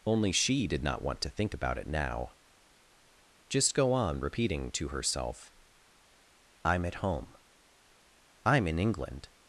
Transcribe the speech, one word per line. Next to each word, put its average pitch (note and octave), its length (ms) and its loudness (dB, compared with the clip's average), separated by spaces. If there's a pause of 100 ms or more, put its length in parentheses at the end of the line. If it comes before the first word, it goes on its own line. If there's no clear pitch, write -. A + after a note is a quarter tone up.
Only A2 260 4
she B2+ 360 2
did C#2+ 160 0
not C#2 180 -2
want C2+ 200 -4
to C#2+ 80 -4
think G#2 240 -2
about B1+ 240 -2
it G1+ 100 -8
now. C2 460 -4 (1160)
Just - 260 2
go C3 180 4
on F#2 280 2
repeating C#2+ 520 -2
to C#2 180 -4
herself: C2 640 -4 (1120)
"I'm F2 220 2
at F2 100 -4
home. E2 400 -4 (1080)
I'm B2 220 4
in D#2+ 100 2
England." C#2+ 520 -2 (180)